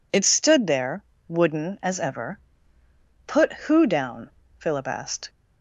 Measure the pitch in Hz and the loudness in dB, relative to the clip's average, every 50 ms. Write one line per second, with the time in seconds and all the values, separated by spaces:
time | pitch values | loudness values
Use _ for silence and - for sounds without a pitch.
0 | _ _ - 202 196 - - - - 294 320 294 220 165 143 131 127 127 156 208 | _ _ 0 0 2 2 0 2 4 4 4 4 4 2 0 0 0 -4 -6 -8
1 | _ _ _ _ _ - 165 165 170 165 151 156 151 180 202 - - 185 185 180 | _ _ _ _ _ -6 2 2 2 2 2 -2 -4 -6 -8 -4 -4 -4 -4 -2
2 | 165 139 131 131 113 131 202 - _ _ _ _ _ _ _ _ _ _ _ _ | -4 -6 -6 -6 -10 -10 -10 -14 _ _ _ _ _ _ _ _ _ _ _ _
3 | _ _ _ _ _ - - 294 320 - - - - - 302 320 330 233 170 147 | _ _ _ _ _ 0 2 2 2 2 0 -14 -2 2 4 4 4 4 2 -2
4 | 131 123 113 113 113 - _ _ _ _ _ _ - 170 151 135 131 127 - - | -2 -4 -8 -12 -16 -18 _ _ _ _ _ _ -4 -4 -4 -2 -4 -6 -8 -8
5 | - - - - - - _ _ _ _ _ _ | -8 -10 -10 -12 -12 -18 _ _ _ _ _ _